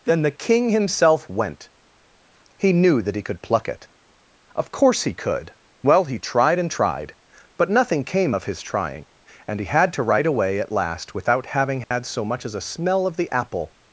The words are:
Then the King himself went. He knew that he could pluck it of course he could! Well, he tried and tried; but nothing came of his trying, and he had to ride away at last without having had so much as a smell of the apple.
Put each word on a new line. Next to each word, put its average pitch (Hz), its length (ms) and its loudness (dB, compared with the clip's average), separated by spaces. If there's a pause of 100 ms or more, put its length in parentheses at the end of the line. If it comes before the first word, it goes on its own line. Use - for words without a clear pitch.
Then 160 180 2
the 151 80 2
King 233 400 2
himself 170 580 4
went. 92 400 -4 (880)
He 190 160 2
knew 175 300 4
that 95 120 -4
he 104 60 -4
could 95 220 -8
pluck - 260 0
it - 180 -12 (680)
of - 160 -4
course - 320 4
he 110 100 -2
could! 80 400 -6 (300)
Well, 160 220 6
he 131 120 -6
tried 131 400 2
and 175 140 -2
tried; 76 420 -2 (420)
but 175 140 2
nothing 196 340 2
came 180 320 0
of 98 120 -2
his 92 180 -6
trying, 80 440 -6 (420)
and 104 100 -6
he 101 80 -6
had 165 280 2
to 139 100 -4
ride 110 220 2
away 98 340 0
at - 100 -6
last 87 440 -4
without 120 320 -2
having 135 340 -2
had 123 260 -6
so 113 180 -6
much 117 200 -6
as 107 100 -8
a 98 60 -6
smell 185 460 -2
of 170 100 -4
the 175 160 -4
apple. 95 420 -4 (180)